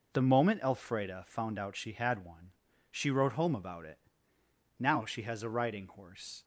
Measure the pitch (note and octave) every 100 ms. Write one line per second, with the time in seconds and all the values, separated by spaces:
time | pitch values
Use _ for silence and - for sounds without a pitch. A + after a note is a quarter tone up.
0 | _ C#3 C3 C3 F3 G#3+ C3 B2 - A2
1 | G2 F#2 F2+ - A2+ G#2+ G2+ - A2+ G#2
2 | A#2+ A#2+ F2 E2 F2+ _ _ _ _ -
3 | C#3+ C3+ C3+ A#2 E3+ A#2+ F2+ E2+ D#2+ D2+
4 | _ _ _ _ _ _ _ _ C3 D3
5 | A2 - G#2+ A2+ A2+ A#2 A#2+ G#2 F#2 -
6 | F#2 G2 - -